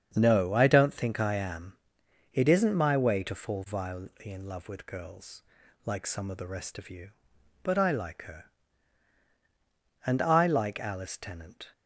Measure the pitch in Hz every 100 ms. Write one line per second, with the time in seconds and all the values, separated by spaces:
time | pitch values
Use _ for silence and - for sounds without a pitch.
0 | _ 107 117 107 90 107 135 143 143 -
1 | 117 104 107 101 95 85 90 _ _ _
2 | _ _ _ - 135 175 220 196 151 139
3 | 123 101 95 98 - 101 95 101 92 92
4 | 95 _ 101 95 95 92 - 98 - 95
5 | 87 95 - - _ _ _ _ - 101
6 | - - 98 92 92 92 - - - 90
7 | 95 _ _ _ _ _ - 185 190 131
8 | 85 - - 80 - _ _ _ _ _
9 | _ _ _ _ _ _ _ _ _ _
10 | - 127 165 160 175 139 107 - 113 95
11 | 95 - - 87 82 - - _